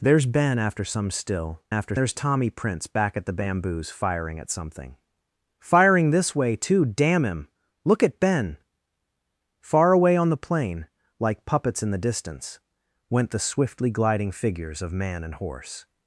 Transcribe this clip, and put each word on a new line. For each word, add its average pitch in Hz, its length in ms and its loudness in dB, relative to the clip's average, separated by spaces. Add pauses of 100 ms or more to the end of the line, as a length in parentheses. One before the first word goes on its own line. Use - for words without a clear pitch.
There's 143 220 6
Ben 131 320 0
after 107 260 -2
some 101 280 -2
still, 82 580 -4
after 107 280 -2
there's 131 160 0
Tommy 135 360 0
Prince 92 380 -6
back 104 300 -2
at 95 80 -8
the 98 80 -4
bamboos 92 560 -4
firing 82 500 -4
at 65 100 -14
something. 76 460 -10 (640)
Firing 175 520 4
this 175 220 0
way, 120 220 0
too, 185 300 2
damn 147 400 2
him! 82 240 -6 (340)
Look 202 180 4
at 160 160 2
Ben!" 135 380 0 (1040)
Far 165 320 4
away 180 240 6
on 170 140 2
the 156 80 0
plain, 98 500 -4 (320)
like 110 240 -2
puppets 131 400 -2
in 107 60 -2
the 98 80 -2
distance, 87 600 -6 (500)
went 120 220 0
the 104 80 -2
swiftly - 500 -2
gliding 107 420 0
figures 82 500 -4
of 87 120 -6
man 92 300 -4
and 82 100 -10
horse. - 540 -12 (180)